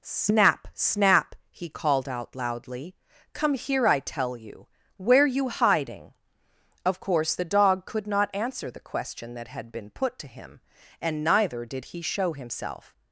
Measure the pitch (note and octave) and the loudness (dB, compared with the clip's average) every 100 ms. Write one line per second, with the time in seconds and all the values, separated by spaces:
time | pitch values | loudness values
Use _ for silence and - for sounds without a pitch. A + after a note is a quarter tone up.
0 | - - - A3 F#3+ - - - - G3+ | -8 -2 2 4 4 2 -12 -4 -2 2
1 | G3 F3 - - _ - E3 - D#3 C3+ | 4 4 2 -18 _ -12 -12 -2 2 2
2 | C3+ B2 A#2+ C3 A#2+ A#2+ A#2+ B2 E3 _ | 0 -6 -6 -6 -4 -4 -8 -10 -10 _
3 | _ _ _ - D4+ C#4 - C4+ A#3 C#3+ | _ _ _ -2 0 0 0 4 4 4
4 | - - B2+ B2 A2 - - _ _ _ | 0 -4 -2 -4 -10 -14 -18 _ _ _
5 | F#3+ B3+ C#4+ B3+ C4 - A3 F3 C3+ F#2+ | 6 6 6 2 -2 2 4 4 0 -10
6 | D2+ _ _ _ _ _ _ _ F#3 F#3 | -14 _ _ _ _ _ _ _ -2 -2
7 | - E3+ D#3+ - E3+ G3+ G3+ F#3 - A3 | 0 2 2 -2 0 4 4 4 -2 -6
8 | G3+ G3+ G3+ G3+ A#3+ - C3+ - - B2 | -2 0 0 -2 -6 -6 -8 -10 -6 -6
9 | B2 - A#2 A#2+ A#2 B2+ A#2 A2+ G#2 - | -6 -10 -10 -10 -8 -10 -8 -10 -10 -4
10 | C4 - C#3 A#2+ C#2+ C#3 _ _ - _ | -4 -4 -16 -14 -16 -18 _ _ -20 _
11 | E3 D#3 D#3 G3+ F#3+ A#2+ A#2 C3+ - E3+ | -4 0 2 2 2 -4 -6 -8 -8 -8
12 | E3 - F#3 C#3+ A#2+ - D#2 - - _ | -6 -2 -2 -2 -10 -8 -6 -8 -14 _
13 | _ | _